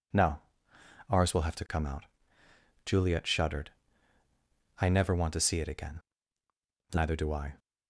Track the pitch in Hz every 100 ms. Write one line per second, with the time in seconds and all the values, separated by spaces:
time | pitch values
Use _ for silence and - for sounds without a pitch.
0 | _ 101 85 73 _ _ _ - - -
1 | - 92 90 87 80 - - 82 73 69
2 | - _ _ _ _ _ _ _ - 98
3 | 92 82 - - 78 73 - _ _ _
4 | _ _ _ _ _ _ _ - 92 92
5 | 92 90 82 82 - 85 76 76 78 78
6 | _ _ _ _ _ _ _ _ _ 85
7 | 78 78 76 76 71 - _ _